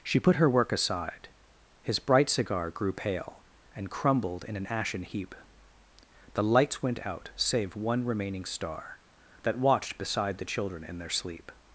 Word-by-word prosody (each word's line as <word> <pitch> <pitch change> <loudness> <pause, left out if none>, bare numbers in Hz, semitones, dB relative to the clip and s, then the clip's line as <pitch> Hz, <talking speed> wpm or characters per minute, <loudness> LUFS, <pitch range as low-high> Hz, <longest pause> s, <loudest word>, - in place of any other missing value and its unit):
She - - +3
put 180 0 +6
her 160 -3 +6
work 125 -2 +4
aside; - - -1 0.5
his - - 0
bright 140 +1 +5
cigar 90 -9 +1
Grew 95 +3 -2
pale, - - -6 0.3
and 95 - -8
crumbled 115 -11 +1
in 110 - -8
an 95 0 -5
ashen 105 -4 -3
heap. 95 0 -8 1.0
The 105 - +1
lights 125 +8 +4
went 120 -3 -2
out, - - -8
save 95 -3 +1
one 115 +4 -1
remaining 100 -5 -3
star - - -7 0.4
That - - 0
watched 135 0 +3
beside 100 -2 -2
the - - -7
children 95 -7 -4
in 85 +2 -10
their 85 -1 -10
sleep. 85 -2 -3
105 Hz, 165 wpm, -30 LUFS, 95-125 Hz, 1.0 s, put